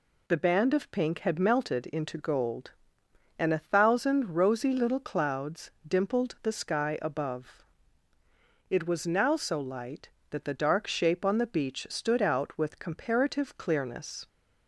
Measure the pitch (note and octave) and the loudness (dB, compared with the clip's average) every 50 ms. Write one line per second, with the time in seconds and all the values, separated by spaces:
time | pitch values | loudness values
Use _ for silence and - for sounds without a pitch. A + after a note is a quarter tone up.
0 | _ _ _ _ _ _ F3 D3+ - F3 F3 F#3+ A3+ C4+ D4 D4 - _ - G3+ | _ _ _ _ _ _ 0 2 4 4 4 4 4 4 2 0 -2 _ -2 0
1 | D#3+ D#3 E3 - - F#3+ D#3+ D#3 F#3 G#3 A#3+ C4 B3 - C#3 B2 B2 - - D#3+ | 0 0 0 0 -2 -2 0 2 2 2 2 2 0 0 -4 -4 -4 -4 -6 -4
2 | D#3 - - D#3 - - D3 C3+ B2 A#2 A#2 B2+ - - _ _ _ _ _ _ | -4 -4 -8 -6 -4 -2 0 0 0 -2 -4 -6 -10 -16 _ _ _ _ _ _
3 | _ _ _ _ _ _ _ - E3 D#3+ D#3+ D#3 - _ - G3+ G#3 A3 A#3+ A#3+ | _ _ _ _ _ _ _ -2 0 0 0 -2 -2 _ 4 6 6 6 4 4
4 | - C#4 C#4 C#4 B3+ F#3 D#3 E3+ F3+ G3+ A3+ A3 - C4+ C4 B3+ A#3+ A#3 B3+ C4+ | 2 0 0 0 0 0 2 4 4 4 4 2 0 0 2 2 0 0 0 -2
5 | C4+ - - F#3 D3+ C#3+ C3+ C3 C#3 D3+ E3 - - - _ _ _ D3+ F#3 F#3 | -4 -4 -2 0 0 0 -2 -4 -4 -8 -8 -10 -16 -20 _ _ _ 0 0 0
6 | G3 - - B3 B3+ A#3+ - _ - A3 A3 - - - E3 D3 D3 D3+ D#3 - | 2 2 0 0 0 -2 -6 _ -4 -4 -4 -4 -4 -2 -2 0 0 -2 -2 -2
7 | - D#3 C#3+ D#3 D3 C3+ B2 B2+ B2+ - - - - _ _ _ _ _ _ _ | -4 -4 -4 -4 -4 -4 -4 -8 -10 -16 -20 -20 -20 _ _ _ _ _ _ _
8 | _ _ _ _ _ _ _ _ _ _ _ _ _ _ F#3 F#3 E3 E3+ F3 D#3 | _ _ _ _ _ _ _ _ _ _ _ _ _ _ -2 -2 0 0 -2 -2
9 | - E3+ E3 F#3 A3+ C#4 D#4 D4+ - - F3 D3 C#3 C3 C3 B2+ A#2+ B2 C#3+ - | -2 -2 0 2 2 2 2 0 -2 -4 -4 -4 -4 -6 -6 -8 -8 -10 -10 -14
10 | - - _ _ _ _ - D3 _ - C#3 - D3+ D3 E3+ G#3+ - - - - | -16 -20 _ _ _ _ -8 -6 _ -6 -4 0 2 2 2 2 0 -4 -2 2
11 | F3 E3 F3 F3 - G3 G3+ A3+ A#3+ A3+ - E3 C#3+ C3 - - - - - - | 2 2 2 4 0 0 2 2 0 0 0 -2 -2 0 -4 -8 -12 -10 -10 -4
12 | - A3+ A#3 A#3+ A3+ E3 C3+ C3 D3 - - - D#3 D3 - _ - F3+ D#3 - | 0 0 2 2 2 2 2 0 -2 -4 -2 -2 -2 -2 -2 _ -8 -8 -8 -8
13 | - - A3+ A#3+ C4+ C#4+ - C#4+ C#4+ - - - - - D#3+ D3 C3+ B2 A#2+ B2+ | -4 0 2 2 2 2 0 -4 -4 -4 -8 -8 -2 0 0 0 0 -4 -8 -10
14 | C3 - - - - _ _ _ _ _ _ _ _ | -12 -12 -14 -14 -16 _ _ _ _ _ _ _ _